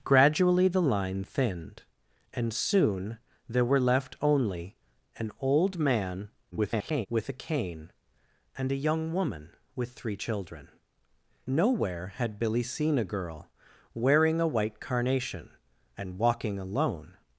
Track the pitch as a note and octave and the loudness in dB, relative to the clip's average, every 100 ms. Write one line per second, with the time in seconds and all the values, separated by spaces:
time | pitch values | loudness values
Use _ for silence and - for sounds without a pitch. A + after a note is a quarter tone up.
0 | - C3+ C#3+ D3+ F3+ F3+ F#3 F#3 E3 G#2 | 6 6 6 6 2 4 4 4 2 2
1 | F#2+ F#2+ F#2+ - B2 F2+ D#2+ - - _ | 0 -2 -4 -2 0 -2 -10 -16 -20 _
2 | _ _ _ - A#2 - - G3+ C3+ F#2+ | _ _ _ -4 -4 -2 0 4 4 0
3 | G2 A2+ _ _ - A#2+ A#2+ C3+ B2 B2+ | -6 -10 _ _ -4 0 2 4 4 2
4 | C3 - D3 D3 A2+ F2+ F2+ _ _ _ | 0 -2 0 2 0 -2 -8 _ _ _
5 | _ - A2 - C3 D3 F#3+ F#3 D3 A#2 | _ -8 -8 -4 0 2 2 0 0 0
6 | F#2+ F#2 G#2 _ _ - G#2 A2 - A2+ | 0 -6 -10 _ _ -4 -2 -2 -2 -4
7 | G2+ A#2 - B2+ - D3+ F#2 E2 D#2+ _ | -2 -4 -4 -10 -4 -4 -4 -8 -14 _
8 | _ _ _ _ _ - C3 C#3 D3 D#3+ | _ _ _ _ _ -6 -4 -2 0 0
9 | D#3+ E3+ E3+ D#2+ D#2 _ _ - B2 - | -2 -2 -2 -4 -12 _ _ -6 -6 -4
10 | A2+ G2+ - G#2 F2+ D#2 - _ _ _ | -6 -4 -4 -4 -4 -12 -16 _ _ _
11 | _ _ _ _ - C3+ G#3+ A3+ G2+ F2 | _ _ _ _ -2 2 2 2 0 -2
12 | F#2 - A#2 G#2 A2+ A#2 B2 - D3+ C#3+ | -8 -4 -4 -2 0 0 -2 -2 0 0
13 | G2 G2 F2 D#2+ - _ - - _ A#2+ | 0 -4 -4 -8 -14 _ -20 -20 _ 0
14 | B2+ D3+ D#3+ E3 E3 B2 G#2+ - - B2 | 4 6 4 2 2 2 -2 -4 -4 0
15 | B2 C3 B2+ F2 - _ _ _ _ - | 2 0 -2 -10 -12 _ _ _ _ -8
16 | F#2+ F#2 A#2 A#2 A2 G2 F#2+ A2 D3+ E2 | -8 2 2 2 -2 -4 -4 -2 0 -2
17 | D#2 F2+ _ | -10 -20 _